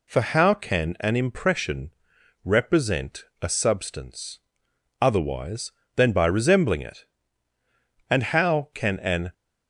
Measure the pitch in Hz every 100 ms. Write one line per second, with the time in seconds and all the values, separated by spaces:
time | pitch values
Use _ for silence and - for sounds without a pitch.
0 | _ 131 113 156 180 208 - 92 80 87
1 | 107 120 127 - 185 175 - 69 69 _
2 | _ _ _ _ 92 107 - 165 113 78
3 | 65 - - _ - - 117 101 - -
4 | 64 - - - _ _ _ _ _ _
5 | 131 104 73 65 73 110 - _ _ -
6 | 127 92 85 101 123 196 143 78 60 -
7 | _ _ _ _ _ _ _ _ _ _
8 | _ 131 117 160 175 151 139 - 110 95
9 | 95 87 85 _ _ _